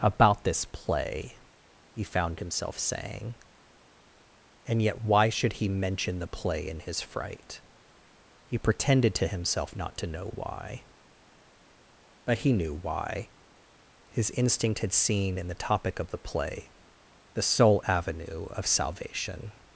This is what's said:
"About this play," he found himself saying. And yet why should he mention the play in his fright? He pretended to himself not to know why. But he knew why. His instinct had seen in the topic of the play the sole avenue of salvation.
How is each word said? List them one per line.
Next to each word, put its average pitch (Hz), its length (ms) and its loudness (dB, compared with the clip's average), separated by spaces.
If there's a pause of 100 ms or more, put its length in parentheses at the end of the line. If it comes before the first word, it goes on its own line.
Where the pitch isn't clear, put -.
"About 104 440 6
this - 200 0
play," - 720 -4 (540)
he 113 120 -6
found 85 360 -2
himself - 400 -6
saying. - 560 -6 (1300)
And 113 160 2
yet 107 220 2
why 107 260 6
should 113 240 0
he 104 160 0
mention 95 500 -2
the 87 80 -4
play 80 400 -4
in 80 120 -8
his 85 220 -6
fright? - 600 -10 (800)
He - 140 -4
pretended 120 580 4
to 90 120 2
himself 87 480 -4
not 85 240 -6
to - 80 -4
know 82 260 -6
why. - 520 -8 (1400)
But 123 140 2
he 139 120 4
knew 82 220 2
why. 80 560 -4 (800)
His - 240 0
instinct 117 480 2
had 104 140 -2
seen 98 440 2
in 90 100 -4
the 90 80 -6
topic - 440 -2
of 87 100 -4
the - 80 -6
play - 540 -6 (600)
the 104 80 -2
sole 107 440 6
avenue 82 600 -2
of - 180 -6
salvation. - 880 -4 (240)